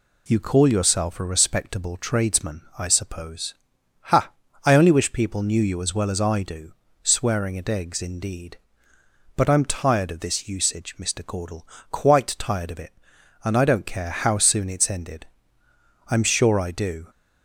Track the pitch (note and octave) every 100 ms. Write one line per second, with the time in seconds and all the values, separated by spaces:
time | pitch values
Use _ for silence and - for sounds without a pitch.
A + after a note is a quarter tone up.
0 | _ _ - A2 - C#3 C#3+ G#2 E2+ -
1 | E2+ - F2+ F#2 - G2+ - G2+ F2 F2
2 | - A#2 A2+ - D#2 D#2 - - F2+ -
3 | - - D#2+ E2 - - _ _ _ _
4 | - E3+ - _ _ _ - C#3 F3 C#3+
5 | - - A2 G#2 G2+ A2 G#2 F2 F2+ G2
6 | G2+ G2 G#2+ G#2+ F#2 D#2+ D#2+ _ _ _
7 | - - A#2+ G#2+ G2 F#2 F2 G#2 E2+ E2
8 | F2+ F2+ G2 F2 F2 - _ _ _ _
9 | _ _ - - C3 D3 C3+ - C#3 A2+
10 | F#2 E2 F2 - - F#2+ - E2+ - -
11 | F#2 - - F2+ E2+ D#2+ - - - -
12 | C#3 C#3+ - - - G2 E2+ E2 D#2 _
13 | _ _ _ _ A2+ A2+ C#3 A2+ - -
14 | F2 - A#2+ G#2+ - A2 F#2+ F#2 - F#2+
15 | E2 D#2+ - _ _ _ _ _ _ _
16 | - A2+ G#2+ - A#2 G#2 F2+ F2 G2+ E2
17 | E2 _ _ _